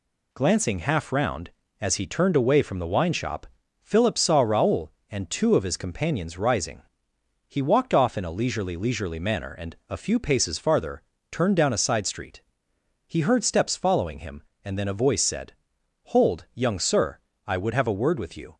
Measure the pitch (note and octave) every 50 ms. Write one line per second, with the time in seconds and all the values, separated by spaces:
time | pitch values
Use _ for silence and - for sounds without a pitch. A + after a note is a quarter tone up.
0 | _ _ _ _ _ _ _ - B2 D#3 G#3+ G#3+ - - G2+ F2+ E2 C#3 D#3 D#3
1 | - - B2+ C#3 C#3+ F2 C2 D2 E2+ - _ _ _ _ _ _ G#2+ F#2+ - -
2 | G2 E2 - - F3 G3 E3+ C#3 A#2 B2 C#3+ D3 A#2 - G2+ F#2 F2 E2 F#2 A#2+
3 | D#3+ F3+ D3+ - - D2+ D2 D2 - - _ _ _ _ _ _ _ _ - G#3+
4 | A#3+ A3 - - - - E3 C#3+ B2 G#2+ G#2+ G#2+ C#3+ G3+ F#3 G2 D#2 - _ _
5 | _ _ A2 G2+ F#2+ - - - A3 A#3 G#3 C3+ F#2 F#2 E2+ - - F#2 E2+ -
6 | D3 E3+ D#3 G#2 E2 E2 E2 F2+ G2+ A#2+ B2+ G2+ - D2+ A#1+ - _ _ _ _
7 | _ _ _ _ _ _ _ _ _ _ - C#3+ C3 C#3+ G3 B3+ B3+ _ - D3
8 | C3 A2+ - - F#2 E2 E2 F#2+ A#2+ B2+ G2+ A2 G2 F2+ F2 E2 G2 B2 B2 G2
9 | G#2+ E2+ E2 D#2+ F2 G#2 A2 E2+ B1+ C#2 - - E2+ E2+ - _ _ _ G2 -
10 | - - A3 A#3+ - - C#3+ A#2 - F2+ F2 - - D#3 D#3+ B2 E2 D2 C#2+ -
11 | _ _ _ _ _ _ - - E3 G3 G3+ E3+ D3+ C#3 A#2 G2 - - A#2+ A2
12 | G2 - - - C#2 - - - _ _ _ _ _ _ _ _ _ _ _ _
13 | _ _ - E3 C#3+ F3+ B3 B3 A#3 - - G#3 C#3+ - - - - F#3 F#3+ C#3+
14 | F#2 D#2+ D2 C#2 D#2 D2+ C#2 D2 _ _ _ _ _ G2+ G2 G2 G2+ G2 G2 G2
15 | B2 C#3 A2+ F2 - - - C2+ C2+ - _ _ _ _ _ _ _ _ _ _
16 | _ - - B3 A#3 B2+ F2+ E2 - _ _ A2+ B2 B2 G#2 F2 - - - G3+
17 | G2+ C#2 - _ _ _ _ _ _ - F#2+ F2+ F#2 A2+ G#2+ C3 B2+ A#2 G2+ F#2+
18 | A#2 D#3 F3+ C3 F2 D#2+ - D#2 C2 - -